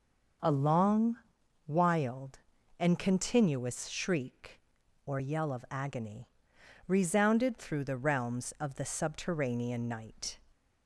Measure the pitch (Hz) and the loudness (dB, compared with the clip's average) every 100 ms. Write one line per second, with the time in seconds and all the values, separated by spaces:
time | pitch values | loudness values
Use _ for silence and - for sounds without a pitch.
0 | _ _ _ _ 165 139 147 165 196 214 | _ _ _ _ 0 2 4 4 4 4
1 | 226 233 _ _ _ _ - 156 175 165 | 2 -2 _ _ _ _ -2 2 4 2
2 | 127 131 135 - _ _ _ - 175 175 | -2 -6 -14 -16 _ _ _ 0 2 2
3 | 202 185 - 240 196 135 123 - - - | 2 0 4 4 4 2 -4 -6 -10 -8
4 | - 170 123 _ - - _ _ _ _ | -2 -2 -2 _ -20 -20 _ _ _ _
5 | - 139 135 156 156 127 - 135 139 135 | -6 -6 -2 -2 -2 -4 -8 -6 -6 -6
6 | 110 110 - _ _ _ - - - 190 | -8 -12 -18 _ _ _ -20 -20 0 2
7 | 175 208 208 226 262 226 - 147 139 131 | 4 4 4 4 2 -4 -6 -4 -2 -2
8 | 143 139 120 123 - - 151 - 135 - | 0 0 0 -4 -6 -6 -8 -6 -6 -4
9 | 160 156 - 160 131 120 120 120 120 113 | -4 -4 -4 -2 0 0 -2 -2 -4 -6
10 | 110 - - - _ _ _ _ | -10 -12 -12 -12 _ _ _ _